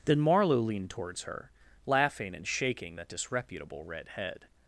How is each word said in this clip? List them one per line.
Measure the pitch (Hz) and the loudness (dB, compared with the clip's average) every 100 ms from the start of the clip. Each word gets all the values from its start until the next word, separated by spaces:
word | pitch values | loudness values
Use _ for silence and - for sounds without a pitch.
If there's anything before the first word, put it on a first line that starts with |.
Then | - 147 | 4 4
Marlowe | 151 185 196 127 | 6 6 6 4
leaned | 113 104 92 | 2 -2 -6
towards | - 90 87 | -6 -8 -8
her, | - - - _ - - | -10 -10 -12 _ -20 -12
laughing | - 135 143 - 98 | 2 4 4 0 -8
and | 87 92 | -6 -4
shaking | - 131 120 87 | -2 -2 -2 -8
that | 85 85 | -12 -10
disreputable | 87 - 123 120 87 76 71 | -8 -4 -4 -4 -12 -10 -12
red | 82 82 69 | -10 -10 -10
head. | - 95 - - _ | -6 -6 -8 -18 _